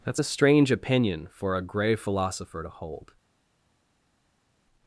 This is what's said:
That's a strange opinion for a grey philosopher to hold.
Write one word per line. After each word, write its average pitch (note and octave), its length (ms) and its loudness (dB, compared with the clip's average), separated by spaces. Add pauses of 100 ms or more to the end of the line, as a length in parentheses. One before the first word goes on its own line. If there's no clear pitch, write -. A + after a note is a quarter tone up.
That's - 160 -4
a D3+ 40 0
strange C#3+ 480 4
opinion G#2 640 0
for F#2+ 240 -4
a F#2 40 -2
grey G#2 360 0
philosopher F#2+ 640 -4
to D#2+ 60 -12
hold. - 420 -14 (1800)